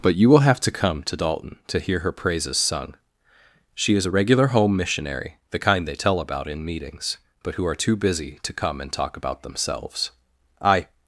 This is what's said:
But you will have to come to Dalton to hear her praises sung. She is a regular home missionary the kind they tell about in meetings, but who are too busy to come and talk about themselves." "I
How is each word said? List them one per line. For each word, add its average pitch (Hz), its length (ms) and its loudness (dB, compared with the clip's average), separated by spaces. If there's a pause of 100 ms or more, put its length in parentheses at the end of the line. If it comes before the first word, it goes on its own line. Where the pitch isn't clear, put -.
But 90 140 2
you 107 140 6
will 147 100 10
have 139 220 4
to - 100 -2
come 80 320 -2
to - 140 -8
Dalton 80 400 -4 (100)
to 90 120 -2
hear 90 200 -2
her 82 120 -2
praises 80 460 -2
sung. - 380 -4 (760)
She - 220 2
is 98 120 0
a 87 60 0
regular 123 380 4
home 104 280 4
missionary 73 580 -4 (160)
the - 80 -6
kind 90 300 2
they 71 60 -6
tell 95 260 0
about 71 260 -6
in 76 160 -6
meetings, 78 540 -8 (260)
but 82 120 -6
who 92 100 -2
are 82 100 0
too 113 220 2
busy 90 460 -2
to - 100 -8
come 71 300 -4
and 69 100 -8
talk 69 240 -4
about 67 260 -6
themselves." - 680 -6 (500)
"I 95 280 2 (180)